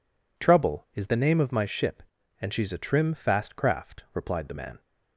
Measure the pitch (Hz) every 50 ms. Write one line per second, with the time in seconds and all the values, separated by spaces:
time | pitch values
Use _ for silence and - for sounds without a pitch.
0 | _ _ _ _ _ _ _ _ - - 170 165 139 82 73 - _ _ _ 104
1 | 98 - 117 117 131 151 165 165 147 127 123 113 104 101 - - - 104 - -
2 | - _ _ _ _ _ _ _ 95 101 - - 107 95 92 80 - - - 147
3 | 160 160 160 - - - 98 101 104 - - - - 127 85 67 - - - -
4 | - _ _ 87 - - 90 85 78 69 76 73 65 64 60 - _ _ _ _
5 | _ _ _